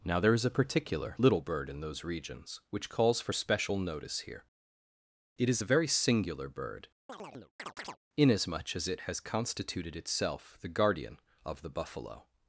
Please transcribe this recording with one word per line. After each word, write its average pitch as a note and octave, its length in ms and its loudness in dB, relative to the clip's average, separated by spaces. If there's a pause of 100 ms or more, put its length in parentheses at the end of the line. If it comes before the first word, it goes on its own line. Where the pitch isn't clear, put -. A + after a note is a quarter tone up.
Now F2 160 0
there G#2+ 140 6
is A#2 120 2
a B2 40 4
particular - 680 0
little A2 240 6
bird C#2+ 280 -2
in C#2+ 120 -8
those D#2 220 -8
regions D#2+ 560 -8 (120)
which - 180 -4
calls A#2 320 4
for - 120 -2
special - 460 0
notice E2+ 420 -4
here. - 260 -12 (920)
It B2 120 2
is A2+ 120 2
a G#2 60 -2
very D3 220 4
singular F2 600 2
bird, B1 400 -8 (1300)
inasmuch G2 580 4
as F2+ 120 -2
it F#2 140 -2
has - 200 -6
constituted F#2+ 760 -4
itself - 680 -4
the F#2+ 60 -8
guardian E2 520 0 (260)
of - 160 -8
the - 80 -8
buffalo. A#1 560 -8 (220)